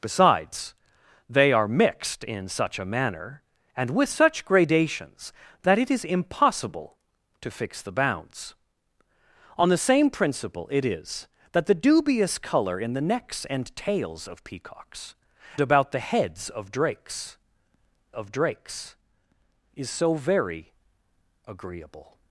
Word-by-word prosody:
Besides, - - +3 0.6
they 140 0 +6
are 110 -3 +4
mixed 110 - +1
in 100 -4 -9
such - - -3
a 95 - -7
manner, 125 - -4 0.3
and 130 -1 -2
with 285 - +2
such 320 +1 +4
gradations, 160 -6 +2 0.3
that 190 +3 +5
it 255 - 0
is 260 -7 0
impossible 180 - -1 0.4
to - - -9
fix - - -8
the - - -12
bounds. - - -3 1.0
On 175 +1 +4
the 180 - +4
same 275 - +5
principle 120 - -4
it 140 -1 +1
is 125 - -5 0.3
that 170 -2 +1
the 205 - +5
dubious 280 - +3
color 90 -2 -2
in 115 +1 -5
the 135 - -3
necks 235 +10 -3
and 130 -3 -6
tails 160 - -5
of - - -16
peacocks, - - -15 0.4
about 145 -2 +4
the - - -2
heads - - -2
of 100 -2 -12
drakes - - -4 0.7
of 105 -2 -12
drakes, - - -4 0.8
is 135 -3 -8
so 165 +4 0
very 140 - -2 0.7
agreeable. 90 -6 -15
145 Hz, 130 wpm, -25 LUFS, -, 1.0 s, they